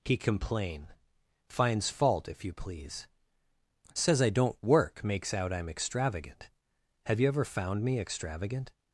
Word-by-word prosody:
He 130 -2 +2
complain! 95 -9 -2 0.6
Finds 115 -5 +2
fault, - - +2
if - - -11
you - - -6
please! 80 -7 -10 0.9
Says 165 -6 +4
I 125 - +6
don't 125 +3 +1
work 150 +6 +4
makes 100 -2 -2
out 95 -3 -2
I'm 85 -2 -5
extravagant! 125 - -3 0.6
Have 110 0 +1
you 135 - +6
ever 140 -1 +1
found 100 0 -3
me 130 -1 +1
extravagant?' 100 +8 -6
110 Hz, 140 wpm, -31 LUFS, 90-125 Hz, 0.9 s, I